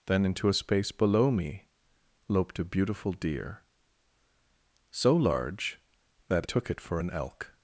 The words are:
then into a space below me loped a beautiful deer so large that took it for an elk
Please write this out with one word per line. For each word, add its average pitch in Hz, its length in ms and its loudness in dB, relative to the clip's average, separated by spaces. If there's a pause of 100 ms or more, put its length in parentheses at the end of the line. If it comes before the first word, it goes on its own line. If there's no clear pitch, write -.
then 98 180 4
into 95 240 2
a 98 40 2
space - 380 0
below 107 380 4
me 98 380 -4 (600)
loped 95 320 0
a 87 60 -2
beautiful 98 460 0
deer 80 520 -6 (1300)
so - 260 2
large 82 640 -2 (480)
that 87 180 0
took - 280 -2
it - 100 -4
for 85 200 -4
an 87 140 -2
elk 73 400 -8 (120)